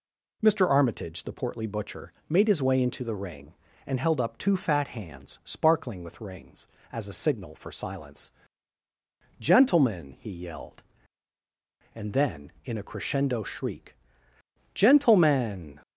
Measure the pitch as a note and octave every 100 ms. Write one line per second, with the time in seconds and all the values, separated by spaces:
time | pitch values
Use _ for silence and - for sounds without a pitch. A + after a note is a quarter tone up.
0 | _ _ _ _ G#3+ - - C#3 C3 -
1 | E2+ E2 - - B2 - A2 G#2 - E2
2 | D#2+ _ _ E3 G#3+ E3+ C3 C3 B2 -
3 | A#2 G#2 F#2+ D2 C#2+ _ _ _ - C3
4 | D#3 C#3+ A#2 _ - G3 - D3 C#3+ A#2+
5 | F2 C2+ C#2 - - - D#3 D#3+ - F#2+
6 | E2+ - G#2 F#2 C#2+ - - _ _ A#2
7 | G2+ F#2+ - A#2 D#2+ D#2 - - G2+ F#2
8 | D2 C#2+ - _ _ _ _ _ _ _
9 | _ _ _ _ A2 G#3 C4+ F3 B2+ F2+
10 | C#2 C2 A2+ F2 F2 D#2 C#2 - _ _
11 | _ _ _ _ _ _ _ _ _ A#2
12 | G#2+ A#2+ C#3+ D2 D2 _ - A2+ - G2+
13 | - C#3 C#3 A#2+ G2 - B2+ E2 - _
14 | _ _ _ _ _ _ _ - A3 C#4+
15 | - G3+ D#3 C#3 A#2 F#2+ D#2 C#2+ _